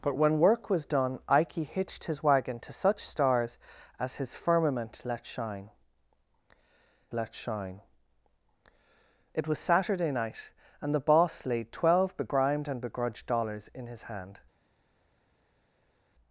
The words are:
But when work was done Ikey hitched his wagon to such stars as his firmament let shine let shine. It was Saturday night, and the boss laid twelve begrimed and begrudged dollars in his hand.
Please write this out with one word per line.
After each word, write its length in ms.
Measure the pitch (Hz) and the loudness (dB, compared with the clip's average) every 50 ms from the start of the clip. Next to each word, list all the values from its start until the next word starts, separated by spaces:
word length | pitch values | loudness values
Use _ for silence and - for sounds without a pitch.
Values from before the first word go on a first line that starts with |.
But 140 | - 147 131 | -2 -2 0
when 240 | 135 151 151 156 151 | 2 4 4 6 6
work 300 | 156 190 233 226 - - | 6 6 4 2 0 -2
was 160 | 202 165 151 | 0 0 0
done 340 | _ 156 135 131 127 131 - - | _ 2 2 2 0 -2 -6 0
Ikey 360 | - 143 147 170 - - 170 156 | 4 4 4 4 2 -4 -6 -6
hitched 420 | - - 185 190 - - - - | -4 -4 -4 -4 -4 -6 -8 -6
his 180 | - 151 143 - | -6 -6 0 4
wagon 360 | 151 139 135 - - 120 117 | 4 4 4 2 -2 -8 -8
to 120 | - - 127 | -8 -8 -6
such 260 | - - 190 214 - | 2 2 2 2 2
stars 580 | - - - - 143 131 127 120 120 117 - _ - - - - - - _ - | -4 -4 0 2 2 4 4 2 2 0 -6 _ -18 -20 -20 -20 -20 -20 _ -6
as 160 | 120 131 - | -4 -4 -2
his 200 | - 139 120 - | -4 -4 -6 -6
firmament 680 | - - 170 170 170 165 151 131 123 113 110 - - - | -4 0 2 4 4 4 2 0 0 -4 -6 -8 -8 -4
let 200 | 123 120 117 - | -4 -4 -4 -6
shine 440 | - - - 117 110 101 98 98 104 _ _ _ _ _ _ _ _ _ _ _ _ _ _ _ _ - _ _ _ _ _ _ _ _ _ _ _ - | -8 -6 -6 -4 -4 -4 -8 -10 -14 _ _ _ _ _ _ _ _ _ _ _ _ _ _ _ _ -20 _ _ _ _ _ _ _ _ _ _ _ -4
let 200 | 113 113 - - | -4 -4 -4 -8
shine. 460 | - - 120 110 104 98 92 92 98 _ _ _ _ _ _ _ _ _ _ _ _ _ _ _ _ _ - _ _ _ _ _ _ _ _ _ _ _ _ | -10 -6 -6 -6 -6 -6 -8 -10 -14 _ _ _ _ _ _ _ _ _ _ _ _ _ _ _ _ _ -20 _ _ _ _ _ _ _ _ _ _ _ _
It 140 | _ 165 147 | _ -4 -2
was 120 | 156 151 - | 0 -2 0
Saturday 520 | - - 170 185 185 - 202 175 175 156 | 2 2 2 2 2 0 -2 0 0 -2
night, 400 | 135 123 113 110 - - - - _ _ - - _ _ | 0 -2 -4 -4 -6 -12 -16 -16 _ _ -20 -20 _ _
and 120 | - 147 | -2 0
the 80 | 147 147 | 0 0
boss 440 | - - 151 160 175 165 - - - | 4 6 6 6 6 4 0 -6 -2
laid 260 | 131 123 117 113 - | -2 -2 -2 -2 -6
twelve 460 | - - - 165 170 185 190 185 - | -6 0 2 4 4 4 2 0 -2
begrimed 500 | - 127 - - 135 131 139 147 147 147 | -6 -6 -2 0 2 2 2 0 -2 -2
and 140 | 147 135 120 | -4 -6 -6
begrudged 460 | 123 117 - 127 120 120 117 - - | -6 -6 -4 -4 -4 -4 -4 -8 -4
dollars 420 | - 120 117 113 107 107 107 - - | -2 0 0 0 -2 -6 -8 -12 -12
in 180 | _ 131 123 | _ -12 -12
his 160 | 120 120 113 | -10 -10 -10
hand. 380 | - - 110 98 90 95 101 - _ _ _ _ _ _ _ _ _ _ _ _ _ _ _ _ _ _ _ _ _ _ _ _ _ _ _ _ _ _ _ _ _ _ _ _ _ _ | -10 -8 -8 -10 -10 -12 -16 -20 _ _ _ _ _ _ _ _ _ _ _ _ _ _ _ _ _ _ _ _ _ _ _ _ _ _ _ _ _ _ _ _ _ _ _ _ _ _